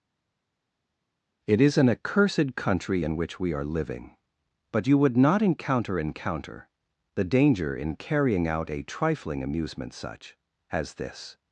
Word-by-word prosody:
It 105 +4 +3
is 145 +2 +6
an 135 -5 +7
accursed 160 - +1
country 90 -2 -1
in 80 0 -2
which 85 +2 -6
we 90 -3 -2
are 70 -1 -4
living." 75 -6 -6 0.6
"But - - -1
you 140 0 +7
would 140 -4 +3
not 145 +11 +6
encounter 135 - 0
encounter 75 -4 -6 0.5
the - - 0
danger 100 - +3
in 80 +1 -5
carrying 125 - 0
out 80 0 -3
a 75 -2 -6
trifling 105 - -3
amusement 75 +3 -6
such - - -13 0.4
as - - -4
this?" - - -11
95 Hz, 140 wpm, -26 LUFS, -, 0.6 s, an